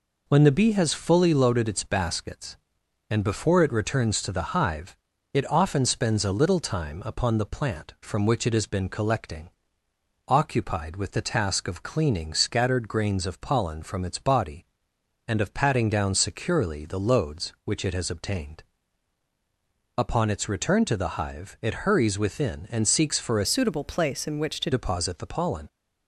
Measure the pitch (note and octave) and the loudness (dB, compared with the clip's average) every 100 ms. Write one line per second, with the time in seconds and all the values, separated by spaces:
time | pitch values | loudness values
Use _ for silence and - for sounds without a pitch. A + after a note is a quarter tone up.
0 | _ _ _ C#3+ D3 C#3 A3+ G3+ E3 - | _ _ _ 8 8 8 4 4 0 -2
1 | - F3 F3 C#3+ B2 A#2+ G#2+ F#2 - G2+ | 2 4 6 4 4 4 0 -4 -2 -2
2 | E2+ - - - - - _ _ _ _ | -2 -4 -10 -14 -16 -18 _ _ _ _
3 | _ G#2+ G2+ F#2 D#3 F3+ D#3+ A2 G2+ C#3 | _ 0 0 0 2 4 4 2 -2 0
4 | A2+ - - F2+ - F3+ A#2 D#2 F2 - | 0 -2 -4 -4 -2 0 0 -2 -12 -20
5 | _ _ _ C#3 C3 C#3+ F#3+ D3 B2 - | _ _ _ -4 0 0 2 2 0 0
6 | A#2 G#2+ G2+ G2 D#3+ F#3 - F2+ D2+ E2 | 0 2 0 2 2 2 0 -6 -6 -8
7 | G#2+ - B2 A2+ G#2+ - C#3+ F#2+ - _ | -8 -2 0 2 0 -4 -4 -4 -14 _
8 | - G#2+ G#2 A#2 - A2 - G2 F#2 - | -6 0 2 2 2 0 0 -2 -4 -2
9 | G#2+ A2+ - D#2+ E2+ _ _ _ _ _ | -2 -2 -4 -14 -14 _ _ _ _ _
10 | _ _ - C3+ D3+ A#2+ - F2+ D#2+ F#2 | _ _ 2 2 4 -2 -2 -6 -6 -6
11 | G2 - - A#2+ G2+ - - F2+ - D#3 | -4 -4 -2 0 0 -2 -4 -10 -6 0
12 | D#3 F#2+ D#2+ E2 - A#2+ B2+ B2+ G#2+ A2 | 0 0 -2 -2 0 2 2 0 0 0
13 | G#2 G2 E2+ - - C3+ F2 D#2+ D#2+ F#2+ | 0 0 -2 -6 -2 0 0 -6 -8 -6
14 | F2+ - - C3 F#2 D2 _ _ _ _ | -4 -2 2 2 0 -8 _ _ _ _
15 | _ _ - A2 G2 - C#3+ B2 A2+ G#2+ | _ _ -4 0 0 2 2 4 2 2
16 | G2 F#2+ - - - F3 F#2 D2+ D2+ F#2+ | 2 0 -2 -4 -2 0 0 -4 -6 -4
17 | G#2 B2+ D2+ D#2 - _ - G#2 G2+ F2+ | 2 2 0 -8 -12 _ -8 -4 -2 -4
18 | E2+ E2+ - F#2+ D2 D#2 - _ _ _ | -4 -6 -6 -6 -8 -16 -20 _ _ _
19 | _ _ _ _ _ _ _ _ _ - | _ _ _ _ _ _ _ _ _ -4
20 | A#2+ A#2+ A2 G2+ - G2 - G#3 A3+ G#2 | 0 2 2 0 -4 -4 2 2 2 0
21 | E2+ - D2+ D2 - - A2 - F#3+ G3+ | -2 -4 -6 -8 -14 -6 -4 -2 0 4
22 | A2 F#2+ G#2 - C3+ D2+ - A#2 A2 - | 2 2 -2 -2 -4 -4 -6 0 2 2
23 | D3+ - - A2 G2 - A#3 D3+ C#3 - | 0 -2 -2 0 0 0 0 -2 -6 -2
24 | D#3 - - D3+ D3+ - F3 C3 - F2 | -2 -2 -6 -4 -4 -4 -2 -2 -2 -4
25 | F#2+ E2+ - - F3 F2 D2+ _ _ _ | -4 -6 -8 -4 -2 -4 -10 _ _ _